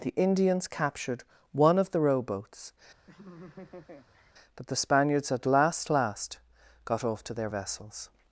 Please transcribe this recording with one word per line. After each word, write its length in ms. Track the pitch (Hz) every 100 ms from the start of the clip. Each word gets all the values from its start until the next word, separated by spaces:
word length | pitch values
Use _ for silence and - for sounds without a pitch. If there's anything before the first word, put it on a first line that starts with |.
The 120 | -
Indians 520 | - 185 190 190 185 -
captured 580 | - 147 - - 120 - _ _
one 260 | 139 156 180
of 140 | 185
the 80 | 175
rowboats, 720 | 147 131 120 98 110 - - _ - - - - 196 170 175 190 170 180 160 147 _ _ _ - _ -
but 120 | -
the 100 | -
Spaniards 520 | - 139 143 147 139
at 160 | 123 131
last 440 | 135 156 - -
last 500 | 147 117 101 - - _ _ _ _ -
got 180 | 113
off 180 | 120 107
to 100 | -
their 160 | 113 107
vessels. 600 | 104 95 - 107 - - _ _